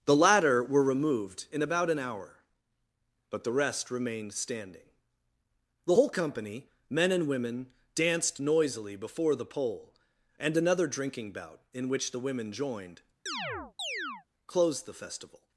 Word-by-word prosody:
The 145 - +7
latter 145 -8 +8
were 140 +3 +4
removed 130 -8 0
in 150 - -3
about 170 +3 +2
an 155 - 0
hour, 125 -3 -8 0.9
but - - -7
the - - -2
rest 140 +1 0
remained 115 -4 -5
standing. 105 -6 -6 1.0
The 180 - +4
whole 265 +11 +7
company, 140 - -5 0.2
men 175 +5 +3
and 175 -5 +2
women, 125 -1 -4 0.2
danced 165 0 +2
noisily 140 -9 +1
before 150 +9 -1
the 120 -3 -5
pole; 465 0 -6 0.4
and 155 +2 -1
another 175 +2 +4
drinking 130 -6 -5
bout, - - -13
in 130 0 -5
which 135 - -1
the 125 - -6
women 125 -6 -4
joined, 100 - -7 1.4
closed 170 -6 +1
the - - -13
festival. - - -12
135 Hz, 140 wpm, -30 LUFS, 120-165 Hz, 1.4 s, latter